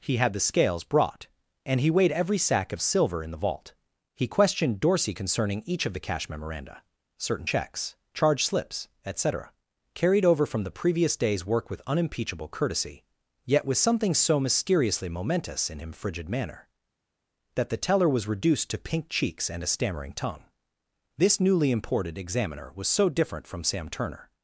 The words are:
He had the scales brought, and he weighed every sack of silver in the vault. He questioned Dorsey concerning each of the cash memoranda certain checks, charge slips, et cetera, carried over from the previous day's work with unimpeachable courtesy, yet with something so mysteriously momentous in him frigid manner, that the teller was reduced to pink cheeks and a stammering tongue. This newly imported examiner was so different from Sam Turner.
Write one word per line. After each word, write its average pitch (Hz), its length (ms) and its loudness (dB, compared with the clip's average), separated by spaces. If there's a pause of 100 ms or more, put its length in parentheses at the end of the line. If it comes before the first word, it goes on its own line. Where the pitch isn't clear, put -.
He 127 160 0
had 117 160 4
the 101 60 -4
scales 95 440 2
brought, - 440 2 (360)
and 131 160 0
he 151 120 2
weighed 180 200 4
every 175 280 0
sack 101 340 0
of 98 80 -6
silver 87 420 0
in 80 60 -6
the 80 80 -8
vault. 80 360 -2 (420)
He 127 120 0
questioned 160 520 2
Dorsey 160 340 2
concerning 101 540 -2
each 175 200 -2
of 101 80 -4
the 90 60 -6
cash - 280 -6
memoranda 78 540 -8 (360)
certain - 280 -4
checks, - 520 -4 (180)
charge 156 320 2
slips, - 440 -4 (140)
et 95 140 -8
cetera, - 340 -4 (440)
carried 190 280 4
over 160 220 6
from 107 200 -2
the 90 120 -8
previous 170 400 0
day's 101 300 0
work 113 240 0
with 92 160 -6
unimpeachable 131 600 -2
courtesy, 80 560 -4 (400)
yet 135 220 2
with 135 140 0
something 226 340 2
so 151 260 2
mysteriously 131 680 2
momentous 90 640 -2
in 78 80 -10
him 82 160 -8
frigid 85 360 -6
manner, 104 380 -6 (880)
that 123 120 0
the 147 80 -4
teller 185 320 2
was 123 180 2
reduced 110 440 0
to - 80 -2
pink - 320 -6
cheeks - 400 -4
and 85 120 -6
a 78 80 -4
stammering 82 440 -4
tongue. 101 320 -8 (720)
This 190 200 4
newly 180 320 4
imported 98 480 0
examiner 87 560 -4
was 95 140 -4
so 196 220 2
different 131 360 -2
from 90 160 -8
Sam 82 280 -4
Turner. - 400 -8 (140)